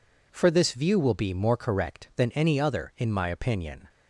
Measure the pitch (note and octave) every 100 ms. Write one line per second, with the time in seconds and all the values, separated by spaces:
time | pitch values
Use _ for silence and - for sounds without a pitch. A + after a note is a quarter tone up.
0 | _ _ _ - F3+ E3 E3 A#2+ D#3+ G#3
1 | C3 G2 G2+ F#2 G#2+ A#2+ - F#2+ D#2+ -
2 | - - A#2+ C#3+ D#3+ C#3 D3 A#2 C#2 -
3 | A#2 G2+ F2 E2+ - G#2 D#2+ C2+ - _